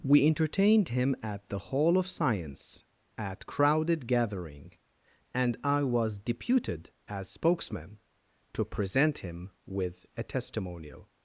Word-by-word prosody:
We 145 +1 +7
entertained 175 +6 +4
him 125 +2 +2
at 100 -2 -7
the 100 - -3
Hall 150 - +3
of 185 0 +1
Science 100 - -2 0.3
at 100 -2 -6
crowded 155 0 +2
gathering, 100 - -2 0.6
and 125 -2 +2
I 145 0 +3
was 115 -6 0
deputed 120 - -1 0.2
as 100 -2 -5
spokesman 105 - 0 0.5
to - - 0
present 135 +10 +2
him 90 +1 -8
with 90 -2 -4
a - - -2
testimonial. 85 -5 -5
120 Hz, 125 wpm, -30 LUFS, 95-150 Hz, 0.6 s, We